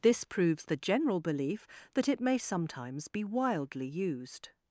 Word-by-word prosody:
This 230 +1 +7
proves 170 -6 +2
the 155 - 0
general 205 - +2
belief 155 +4 -2 0.3
that 260 0 +2
it 280 -3 +3
may 255 +1 +3
sometimes 150 - -3
be 210 0 -4
wildly 205 - -1
used. 145 -5 -4
180 Hz, 155 wpm, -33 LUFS, 145-230 Hz, 0.3 s, This